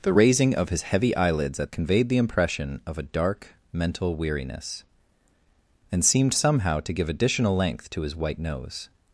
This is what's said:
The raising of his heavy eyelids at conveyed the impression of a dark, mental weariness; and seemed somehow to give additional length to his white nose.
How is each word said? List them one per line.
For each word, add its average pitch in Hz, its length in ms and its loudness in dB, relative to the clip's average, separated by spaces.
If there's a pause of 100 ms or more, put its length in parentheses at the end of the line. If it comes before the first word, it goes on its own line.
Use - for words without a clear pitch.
The 95 100 0
raising 123 440 6
of 87 140 0
his 87 140 -2
heavy - 340 2
eyelids 76 420 0
at 71 120 -4
conveyed 98 380 2
the 127 80 0
impression 85 680 -2
of 80 140 -8
a 76 40 -8
dark, 82 520 -4 (160)
mental 85 460 -2
weariness; 73 680 -6 (1040)
and 90 140 0
seemed 131 300 4
somehow 95 480 2
to 82 120 -6
give 80 140 0
additional 98 480 0
length 92 360 -2
to 87 100 -6
his 73 120 -4
white 78 260 -4
nose. 76 500 -8 (240)